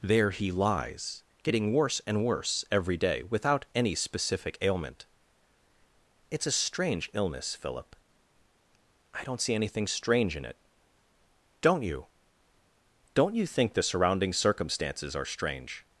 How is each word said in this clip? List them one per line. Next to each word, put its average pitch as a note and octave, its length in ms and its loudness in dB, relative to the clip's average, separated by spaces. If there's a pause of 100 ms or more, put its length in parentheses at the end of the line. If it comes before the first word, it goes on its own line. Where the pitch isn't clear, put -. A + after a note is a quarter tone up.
There G#2+ 280 4
he F#2+ 200 -2
lies, F2+ 680 -2 (220)
getting G#2+ 300 2
worse C#3 340 2
and G#2+ 180 0
worse G2 460 -2
every F#2 260 2
day, D#2+ 320 0
without C3+ 360 0 (100)
any A#2+ 180 2
specific - 640 -4
ailment. F2+ 460 0 (1300)
It's - 160 -4
a C#3+ 40 -2
strange C3 640 -2
illness, F2 420 -2
Philip." - 400 -10 (1200)
"I - 120 -10
don't B2+ 160 -6
see - 120 2
anything G#2+ 320 0
strange A#2 500 2
in C#2+ 80 -8
it." A#1 140 -12 (1040)
"Don't E3 220 6
you? D#2 240 -4 (1040)
Don't F3+ 220 2
you A3+ 100 2
think B2+ 300 0
the F#2 80 4
surrounding F#2 500 2
circumstances D#2 840 -2
are C#2 100 -4
strange? - 600 -8 (160)